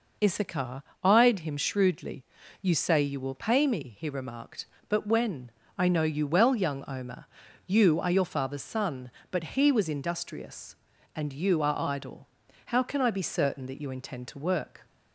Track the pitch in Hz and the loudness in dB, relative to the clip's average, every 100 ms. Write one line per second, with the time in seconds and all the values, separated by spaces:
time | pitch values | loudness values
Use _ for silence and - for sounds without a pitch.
0 | _ _ 208 - 196 156 127 131 - _ | _ _ 0 0 -4 -2 -4 -8 -14 _
1 | 185 220 247 202 156 143 - 202 190 156 | 6 6 6 4 -4 -4 -2 2 2 2
2 | 147 127 _ _ - - 190 165 - 156 | -8 -12 _ _ -20 -4 0 0 2 2
3 | 143 139 131 131 - 254 294 190 131 104 | 2 -2 -6 -6 0 2 2 -2 -6 -8
4 | 156 135 131 117 - - - _ _ 208 | -6 -6 -8 -10 -12 -14 -16 _ _ -2
5 | 208 226 240 143 123 _ _ - 180 170 | 2 0 0 -6 -10 _ _ 0 2 4
6 | 156 151 147 170 247 240 170 135 - 131 | 2 0 2 4 4 4 0 -2 -6 -8
7 | 123 - - - - - - 208 196 160 | -8 -12 -16 -20 -20 -20 0 4 6 4
8 | 175 180 180 151 135 143 - 220 196 131 | 2 2 2 -2 -2 -6 -6 -2 -2 -4
9 | 127 - - 185 156 254 285 254 160 147 | -12 -18 -6 -4 -2 2 4 4 2 -2
10 | 165 175 - 143 123 - - - _ _ | -2 -6 -8 -10 -12 -14 -18 -20 _ _
11 | _ - 147 135 190 160 147 - 160 139 | _ -6 -6 -2 2 2 2 0 -2 -4
12 | 127 - - _ _ _ - 240 254 285 | -8 -14 -20 _ _ _ -2 -2 0 0
13 | 247 190 - - 139 - 131 139 143 131 | 0 0 -4 0 0 0 -8 -8 -6 -8
14 | - 127 123 143 156 175 117 - - _ | -8 -10 -10 -6 -2 -2 -4 -14 -20 _
15 | _ | _